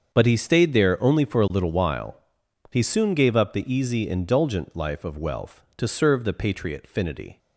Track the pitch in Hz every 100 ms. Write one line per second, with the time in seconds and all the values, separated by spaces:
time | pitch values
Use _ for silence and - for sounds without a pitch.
0 | _ - 120 117 - 165 170 123 98 -
1 | 123 151 143 120 98 95 90 85 90 62
2 | 53 - _ _ _ _ _ 123 113 214
3 | 220 160 127 113 104 104 - 127 127 120
4 | 104 90 87 127 160 98 - 82 78 73
5 | 85 76 78 60 - - _ - 117 -
6 | 156 135 113 90 107 92 85 73 - -
7 | 87 64 50 - _